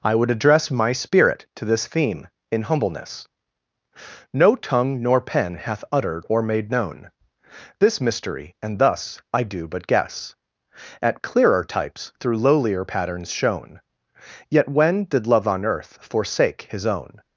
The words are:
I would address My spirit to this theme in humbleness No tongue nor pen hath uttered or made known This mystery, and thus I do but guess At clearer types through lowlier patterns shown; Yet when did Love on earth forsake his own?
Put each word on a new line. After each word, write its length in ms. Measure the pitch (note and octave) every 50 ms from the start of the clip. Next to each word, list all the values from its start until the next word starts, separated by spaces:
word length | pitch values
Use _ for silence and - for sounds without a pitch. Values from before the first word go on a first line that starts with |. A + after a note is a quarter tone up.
| -
I 120 | A2 A2
would 160 | A2+ A#2+ A#2
address 400 | B2 A2 C3+ D3 D3 D#3 - -
My 220 | C#3 A#2+ A2 A#2 C3
spirit 520 | - - - - F#3+ C3+ F2+ - - - _ _
to 80 | - A#2
this 220 | G#2+ A2+ A2+ -
theme 420 | - - E3 D#3 A#2 F2+ D2 - - _ _ _ _
in 120 | A2+ A2+ G#2+
humbleness 640 | G2+ D#3+ D3+ A#2 F#2+ D#2+ - - - - - - _ _ _ _ _ _ _ _ _ _ _ _ _ _ - - - - - - _
No 240 | - C3 D#3+ G3+ B3+
tongue 460 | - - - B2+ B2 B2 C3+ C#3 B2
nor 180 | A#2 A#2+ B2+ B2+
pen 360 | B2 - - D3 G2+ F2 F2
hath 280 | E2 - A#2 G#2+ - - _
uttered 320 | D3 C#3+ A#2 F2+ E2 E2 - -
or 120 | A2 A#2
made 300 | A2+ A2 A2 A2 G#2 G#2
known 400 | B2 B2 G#2+ D#2+ - - - - _ _ _ _ _ _ _ _ - - - - _ _
This 200 | G3 A#3 - -
mystery, 560 | C3 A#2+ - - - - D2+ C2+ D2 E2 _ _
and 180 | - G#2+ G#2 F#2+
thus 420 | C3 C#3 - - - - - - _ _ -
I 100 | A#2+ B2
do 240 | G2+ G2+ F2+ E2
but 200 | D#2+ F2+ F#2 -
guess 480 | - A#2+ G#2 - - - - - - _ _ _ _ _ _ _ _ _ - - - - -
At 200 | - A#2 - -
clearer 440 | - - - B3 C4 F3 G#2 F#2 E2+
types 480 | - - G2 D#2 - _ - - - _ _
through 160 | - B2 A#2
lowlier 480 | A2 A2+ C3+ D3+ D#3 B2+ A2 G2 F#2 F#2+
patterns 460 | - - G2 F2+ F2+ F2 F2+ F2 -
shown; 480 | - - - A#2 G2+ D#2+ A1+ - - - _ _ _ _ _ _ _ _ - - - - - _
Yet 180 | D#3 D3+ B2
when 380 | - C#3 D3 D3+ E3 F#3 G3+ G3+
did 200 | - - B2 G#2+
Love 220 | A#2 A#2+ A2 G2
on 180 | G#2 F#2+ F#2 G2+
earth 320 | A2 F#2+ D2+ - - - -
forsake 680 | - - - A2 G2+ - - - C#3+ F#2 - - - _
his 160 | - G2 F#2+
own? 340 | A2 G2+ E2+ B1+ - - - _ _ _